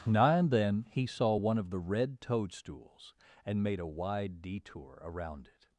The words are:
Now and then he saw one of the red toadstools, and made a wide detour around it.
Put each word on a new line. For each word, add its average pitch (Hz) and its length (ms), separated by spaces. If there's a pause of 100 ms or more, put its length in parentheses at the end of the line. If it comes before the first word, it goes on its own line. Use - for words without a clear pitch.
Now 117 300
and 175 140
then 107 400
he 131 160
saw 113 300
one 110 240
of 95 120
the 95 80
red 110 440
toadstools, - 920 (300)
and 104 180
made 101 180
a 85 60
wide 90 560
detour 82 600
around 82 460
it. - 180 (120)